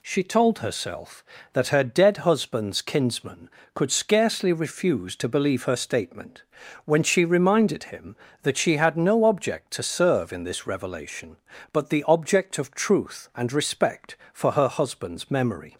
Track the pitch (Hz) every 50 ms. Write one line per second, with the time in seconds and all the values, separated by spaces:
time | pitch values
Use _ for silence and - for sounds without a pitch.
0 | _ - - 196 180 - - 220 233 233 214 - 117 104 - - - 98 85 -
1 | 85 - - - _ _ - - - _ _ 135 123 - 147 143 135 120 - 170
2 | 185 208 - - - 175 165 127 - - - 120 107 101 87 - - - - 151
3 | 131 123 - - - 95 - - - - _ - - _ _ - 151 139 - -
4 | - - 208 214 226 220 - - - 185 170 160 165 - - - - 185 147 107
5 | 90 90 - - - 127 117 147 143 147 139 123 - - 127 - - - - 123
6 | 95 - - - - - - - _ _ _ - - - - - _ - 151 160
7 | 156 - - 185 175 165 175 175 180 185 208 220 220 196 - - - - - 87
8 | 82 82 - _ - - - _ - 143 131 - - 180 160 143 160 165 151 165
9 | 165 185 220 233 220 226 214 170 - - 85 80 _ _ - - 127 - - -
10 | 175 180 143 101 85 - 95 90 85 90 92 - - - 98 95 98 92 90 80
11 | 73 - - - - - - _ _ _ - - - _ - 156 147 - 165 147
12 | 143 - 160 170 156 - 202 190 185 _ - - 135 - _ - - - 202 156
13 | - - - - - _ _ 120 120 117 131 151 - - - _ - - - -
14 | - - - _ - - _ - - 135 - 143 139 123 - - 151 123 - _
15 | 101 90 85 87 - _ 139 135 127 120 98 76 76 - _